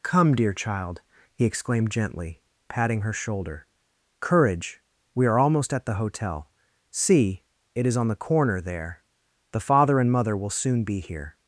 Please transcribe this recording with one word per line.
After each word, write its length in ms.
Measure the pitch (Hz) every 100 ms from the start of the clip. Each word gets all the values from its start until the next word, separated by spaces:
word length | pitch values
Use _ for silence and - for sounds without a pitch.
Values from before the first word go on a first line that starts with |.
"Come, 320 | - 180 165
dear 180 | 123 110
child!" 480 | 92 107 98 90 87 _ _ _
he 120 | -
exclaimed, 460 | 117 - - 117 110
gently, 500 | 113 107 82 82 80 _ _ _
patting 340 | - 117 110
her 120 | 107
shoulder. 540 | 107 - 101 92 73 _ _ _ _ _ _
"Courage! 600 | - 175 127 87 - - _ _ _
We 120 | 123
are 140 | 123 113
almost 340 | 143 156 135
at 120 | 135
the 100 | -
hotel. 540 | 104 110 - 101 78 - _ _ _ _
See, 540 | - - 175 101 92 _ _ _
it 100 | 120
is 120 | 123 120
on 100 | 113
the 80 |
corner, 460 | 104 - 160 135 92
there. 420 | 90 87 80 87 _ _ _ _ _
The 80 | 110
father 420 | - 139 143 139
and 120 | 123
mother 260 | 123 110 101
will 120 | 101
soon 360 | - 135 123
be 140 | 107 101
here." 380 | 90 80 73 _